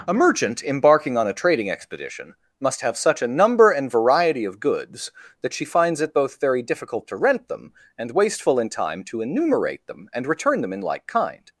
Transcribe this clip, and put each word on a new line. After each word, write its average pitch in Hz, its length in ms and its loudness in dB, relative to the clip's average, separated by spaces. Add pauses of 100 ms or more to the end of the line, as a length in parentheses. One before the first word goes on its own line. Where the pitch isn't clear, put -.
A 175 80 0
merchant 226 480 2
embarking 143 520 4
on 113 120 2
a 98 60 -2
trading 120 360 0
expedition 76 640 -10 (260)
must 131 220 -2
have 120 160 -2
such - 240 0
a 131 60 -2
number 214 420 6
and 143 200 -2
variety 127 560 2
of 98 140 -8
goods, - 520 -4 (300)
that 127 120 -4
she - 100 -8
finds 170 380 0
it 151 120 -2
both 139 280 0
very 127 220 0
difficult 123 440 -6
to - 80 -8
rent 240 320 0
them 60 240 -12 (260)
and 117 140 -8
wasteful 175 480 2
in 113 100 -2
time 90 360 -4
to 113 160 -8
enumerate 135 640 -2
them 90 280 -16
and 120 120 -6
return 202 360 -2
them 95 120 -4
in 101 80 -6
like 76 240 -6
kind. 147 440 -4 (100)